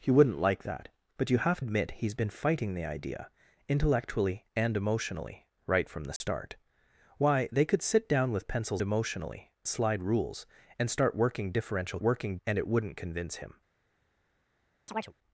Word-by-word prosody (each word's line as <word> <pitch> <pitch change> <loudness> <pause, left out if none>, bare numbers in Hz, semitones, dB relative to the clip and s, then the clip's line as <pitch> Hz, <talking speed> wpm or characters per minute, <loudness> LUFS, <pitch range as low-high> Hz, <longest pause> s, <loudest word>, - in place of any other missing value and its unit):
He 135 - +2
wouldn't 130 -7 +7
like 95 0 +3
that. - - -7 0.3
But - - 0
you 125 - +6
have 175 +6 +2
admit 110 -5 -2
he's 110 -3 -1
been 115 -4 -1
fighting 145 -7 0
the 85 -2 -4
idea, 75 - -7 0.4
intellectually 125 -8 +1
and 115 0 +2
emotionally, 105 +2 -2 0.2
right - - +3
from 75 - -9
the 70 - -8
start. - - -5 0.6
Why, 140 -3 +4
they 145 +4 +5
could 195 -1 +2
sit 225 0 +3
down 130 -4 +3
with 100 - -3
pencils 115 -3 -2
emotionally 105 +2 -2 0.2
slide 110 -4 +1
rules 110 +5 -1 0.3
and 120 0 +1
start 130 -2 +2
working 110 -4 +1
differential 95 -3 -2
working 115 -4 +1
and 105 -2 +1
it - - 0
wouldn't 110 -2 0
convince 85 -2 -6
him." - - -13
115 Hz, 155 wpm, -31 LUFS, 100-130 Hz, 0.6 s, wouldn't